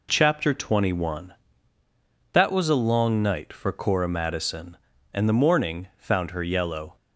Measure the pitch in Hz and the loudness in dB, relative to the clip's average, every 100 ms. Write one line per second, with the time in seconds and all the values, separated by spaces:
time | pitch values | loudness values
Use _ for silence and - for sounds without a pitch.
0 | - - 151 151 151 135 - 107 98 87 | -4 2 2 2 -2 -2 0 0 2 0
1 | 82 76 92 - _ _ _ _ _ _ | -2 -4 -10 -20 _ _ _ _ _ _
2 | _ _ _ 165 190 190 160 139 113 117 | _ _ _ 2 2 0 2 2 2 2
3 | 117 110 104 82 - - 101 - - 92 | 2 2 0 -2 -6 -6 -6 -2 0 0
4 | 90 87 82 82 - 80 87 87 _ _ | 0 -2 -2 -4 -6 -8 -14 -20 _ _
5 | _ 101 107 110 147 175 87 82 92 _ | _ -2 2 4 4 2 0 -6 -12 _
6 | - 98 87 90 85 90 87 78 78 _ | -2 -2 -2 -6 -2 -2 -2 -6 -10 _
7 | _ | _